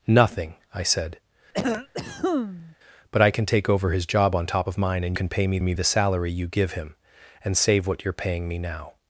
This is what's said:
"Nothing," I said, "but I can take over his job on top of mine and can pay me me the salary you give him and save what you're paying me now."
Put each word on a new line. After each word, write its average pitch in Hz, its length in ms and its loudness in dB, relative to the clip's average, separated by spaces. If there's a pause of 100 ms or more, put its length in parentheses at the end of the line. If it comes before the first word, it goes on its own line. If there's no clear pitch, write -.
"Nothing," 107 480 4 (180)
I 92 80 -8
said, 85 380 -2 (1900)
"but 107 80 4
I 104 100 6
can 110 140 -2
take 104 240 0
over 98 220 2
his 90 140 0
job 98 300 4
on 85 120 0
top 92 220 -2
of 98 120 -4
mine 92 260 0
and 90 120 -2
can 90 160 -2
pay 101 160 0
me 95 140 0
me 90 120 0
the 87 120 -2
salary 92 480 0
you 87 160 -4
give 98 240 0
him 76 240 -10 (480)
and 95 120 0
save 101 300 4
what 92 180 -4
you're 87 80 -2
paying 87 360 -4
me 85 100 -4
now." 80 360 -10 (140)